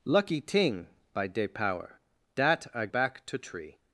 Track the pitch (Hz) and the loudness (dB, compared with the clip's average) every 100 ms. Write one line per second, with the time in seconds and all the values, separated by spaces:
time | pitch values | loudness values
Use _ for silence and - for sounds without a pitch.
0 | - 185 202 156 - 196 175 95 85 _ | 4 2 2 -4 0 2 2 0 -10 _
1 | _ - 98 113 101 - 104 90 - - | _ -4 -2 -2 -2 0 0 0 -6 -18
2 | _ _ _ - 143 165 - 120 104 123 | _ _ _ 0 2 2 -2 -6 -2 0
3 | 131 - - 135 - 90 78 _ _ | 0 -2 -8 -8 -8 -12 -12 _ _